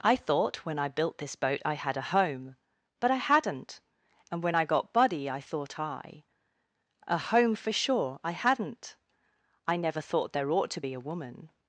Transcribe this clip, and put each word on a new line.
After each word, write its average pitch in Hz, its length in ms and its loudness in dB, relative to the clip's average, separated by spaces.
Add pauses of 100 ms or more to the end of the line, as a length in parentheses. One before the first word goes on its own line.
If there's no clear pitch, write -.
I 226 140 4
thought 202 500 0
when 156 140 -2
I 143 80 0
built 156 320 -2
this 147 160 -8
boat 135 280 0
I 151 120 -2
had 143 200 -2
a 139 60 -2
home, 135 540 0 (440)
but 247 120 2
I 262 60 2
hadn't. 247 640 0 (500)
And 170 120 -4
when 170 120 2
I 165 120 4
got - 280 0
Buddy 185 360 2
I 135 100 -6
thought 143 380 -8
I 151 460 -8 (840)
a 170 100 0
home 226 380 4
for 220 160 -4
sure, 175 520 0
I 165 80 -2
hadn't. 190 640 -2 (720)
I 170 100 2
never 160 240 -2
thought - 320 -2
there 139 180 0
ought 180 200 2
to 165 100 -6
be 135 140 -6
a 127 80 -8
woman. 151 500 -10 (180)